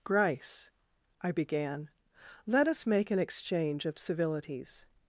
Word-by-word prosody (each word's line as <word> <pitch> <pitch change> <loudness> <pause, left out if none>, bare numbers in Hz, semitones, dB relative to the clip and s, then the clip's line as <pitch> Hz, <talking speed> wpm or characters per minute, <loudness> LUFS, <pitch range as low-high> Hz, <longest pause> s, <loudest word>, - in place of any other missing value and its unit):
Gryce," 195 - +1 0.5
I 180 - 0
began, 150 -2 -2 0.6
"let 275 +7 +6
us 320 -5 +1
make 205 -1 +3
an 200 - +3
exchange 160 -4 -1
of 155 -1 -3
civilities. 155 -6 -3
165 Hz, 120 wpm, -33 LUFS, 150-200 Hz, 0.6 s, let